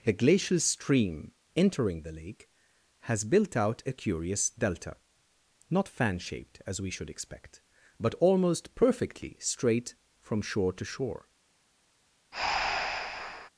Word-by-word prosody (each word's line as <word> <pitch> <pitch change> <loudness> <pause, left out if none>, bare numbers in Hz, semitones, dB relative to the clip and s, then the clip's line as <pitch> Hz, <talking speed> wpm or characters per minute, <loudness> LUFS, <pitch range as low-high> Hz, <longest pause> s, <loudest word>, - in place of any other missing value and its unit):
A 110 - +5
glacial 175 - +4
stream 110 - +2 0.2
entering 110 - +2
the 80 +1 -12
lake 80 +6 -15 0.5
has 115 -3 -1
built 200 - +3
out 105 +3 0
a 135 - -3
curious 95 -5 0
delta, - - -4 0.7
not 195 +3 +2
fan 110 - -1
shaped 90 0 -11
as 95 0 -5
we 95 - -5
should 90 - -7
expect, - - -12 0.4
but 115 0 0
almost 180 -1 +3
perfectly 240 +1 +1
straight 120 -1 0 0.3
from 110 -3 -3
shore 95 -3 -1
to 90 - -9
shore. - - -6
115 Hz, 120 wpm, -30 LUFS, -, 0.7 s, A